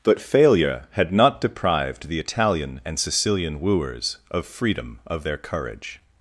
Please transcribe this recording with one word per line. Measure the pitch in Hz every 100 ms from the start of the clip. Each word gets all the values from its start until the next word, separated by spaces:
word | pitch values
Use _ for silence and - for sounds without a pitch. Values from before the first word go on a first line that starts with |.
But | - -
failure | - 135 151 98 73 64 -
had | - 85
not | 101 135 -
deprived | 120 - 95 78 67 - 73
the | 80
Italian | - - 107 85 67 65
and | 80 80
Sicilian | 87 - 107 101 82 73
wooers | 92 95 67 60 - - _
of | 90
freedom | - - 120 95 60 58
of | - 82
their | 76 73
courage. | - 82 62 53 - - _ _